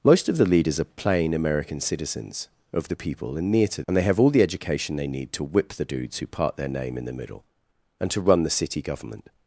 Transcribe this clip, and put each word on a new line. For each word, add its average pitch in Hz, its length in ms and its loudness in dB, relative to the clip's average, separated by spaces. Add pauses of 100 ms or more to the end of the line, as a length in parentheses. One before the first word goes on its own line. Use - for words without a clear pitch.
Most 160 240 6
of 160 100 0
the 110 120 4
leaders 82 300 4
are - 200 -6
plain 87 320 0
American 78 480 -2
citizens, 69 680 -6 (260)
of 82 140 -4
the 87 80 -4
people 69 420 -8
and 90 140 -2
near 110 160 4
to - 200 -6
and 90 80 -2
they 92 60 6
have 95 180 2
all 135 120 6
the 139 100 4
education 78 560 0
they 71 120 -4
need 67 240 -6
to 76 120 -6
whip 80 300 0
the 78 100 -6
dudes 64 340 -8
who 67 80 -6
part - 300 -4
their 71 120 -6
name 64 280 -6
in 62 80 -8
the 62 80 -8
middle 55 320 -12 (560)
and 92 100 -2
to 104 100 -2
run 87 220 6
the 76 80 0
City 76 300 -2
Government. 64 480 -10 (180)